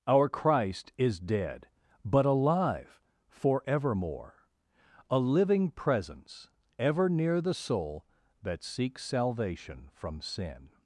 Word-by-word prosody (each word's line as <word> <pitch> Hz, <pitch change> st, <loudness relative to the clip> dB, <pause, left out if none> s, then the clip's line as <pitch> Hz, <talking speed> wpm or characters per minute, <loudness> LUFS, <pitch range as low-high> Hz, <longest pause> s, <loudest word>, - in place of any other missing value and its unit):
Our 140 Hz, +3 st, +6 dB
Christ 125 Hz, -, +1 dB
is 125 Hz, -8 st, +1 dB
dead, 95 Hz, +2 st, -4 dB, 0.4 s
but 140 Hz, 0 st, +4 dB
alive 150 Hz, +6 st, +2 dB, 0.3 s
forevermore! 135 Hz, -, -2 dB, 0.6 s
A 130 Hz, -, +4 dB
living 190 Hz, +9 st, +4 dB
presence, 135 Hz, -, -4 dB, 0.3 s
ever 155 Hz, +9 st, +3 dB
near 170 Hz, 0 st, +2 dB
the 180 Hz, +1 st, 0 dB
soul 75 Hz, -, -4 dB, 0.4 s
that -, -, -6 dB
seeks 125 Hz, +1 st, -5 dB
salvation 115 Hz, -, -4 dB
from 75 Hz, -2 st, -9 dB
sin. 65 Hz, -3 st, -8 dB
130 Hz, 105 wpm, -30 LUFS, 100-150 Hz, 0.6 s, Our